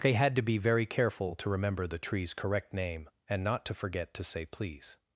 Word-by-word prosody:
They 135 -1 +7
had 135 +3 +5
to - - +7
be 115 -1 +2
very 115 +1 +4
careful 100 -8 +1
to 100 - -3
remember 95 -1 0
the 85 -1 -5
tree's 90 -5 -2
correct 100 0 -2
name 85 -5 -3 0.2
and 100 -2 -1
not 105 - 0
to - - -4
forget 90 -4 -4
to - - -4
say 80 - 0
"please." 80 -6 -7
100 Hz, 220 wpm, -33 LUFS, 90-110 Hz, 0.2 s, They